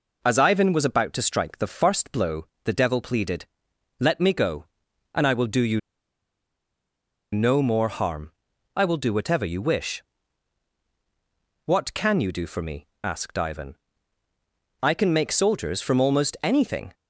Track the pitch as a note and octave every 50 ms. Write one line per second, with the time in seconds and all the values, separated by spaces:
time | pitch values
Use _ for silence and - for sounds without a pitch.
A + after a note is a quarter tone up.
0 | _ _ _ _ _ B2 A#2 B2+ C#3 E3+ G3+ F#3 G3 F#3+ F3 D#3 C#3 C3 - C3
1 | A2 D#2 - - A2+ - - A2 F2 D#2 - _ G#2+ - - - - F#3 G3+ -
2 | - - - A#2+ F#2+ E2 D#2+ D#2 D#2 _ _ _ _ - G2+ - B2+ A#2+ B2+ B2
3 | - - B2 A2+ G2 F2 F2+ E2 - _ _ _ _ _ _ _ _ _ _ _
4 | B2 D3+ - - F3 F#3+ F#3+ - A2+ F2+ D#2 D2+ - _ _ _ _ _ _ _
5 | _ _ - - D3 C#3 B2+ A2+ B2 A2 G#2 B2+ A#2+ A2+ A2 A2 _ _ _ _
6 | _ _ _ _ _ _ _ _ _ _ _ _ _ _ _ _ _ _ _ _
7 | _ _ _ _ _ _ G#2 G#2 A2 A#2+ C3 D3 C#3+ B2 A2 A2+ A2 A2 - -
8 | G#2+ F2 D#2+ D#2 D#2 D#2+ _ _ _ _ _ _ _ _ _ - G3 F3 E3+ D3
9 | C#3 A#2+ G2+ G#2+ - - E3+ D3 G#2+ E2+ E2+ F#2 G#2+ D3+ D3 F2 - - - -
10 | _ _ _ _ _ _ _ _ _ _ _ _ _ _ _ _ _ _ _ _
11 | _ _ _ _ _ _ _ _ _ _ _ _ _ - E3+ G3 - - - -
12 | - G#3+ G#3+ F3+ A2+ F#2 F2 F2+ E2+ - - - E2 D#2+ D2 C#2+ - _ _ _
13 | - G2 E2 - - - _ F#2 E2 D#2+ D#2 D2+ C#2+ C#2 D2+ _ _ _ _ _
14 | _ _ _ _ _ _ _ _ _ _ _ _ _ _ _ _ - C#3+ E3 -
15 | G#3 F#3 D#3+ D#3 D3+ - - - F#3+ G#3 A3 - - D2+ F2 - - - C3 B2+
16 | C3 C#3 C#3 C#3+ D3 - - - - E3 B3 D4 B3+ - - C#2 G#1 F#2 - _
17 | _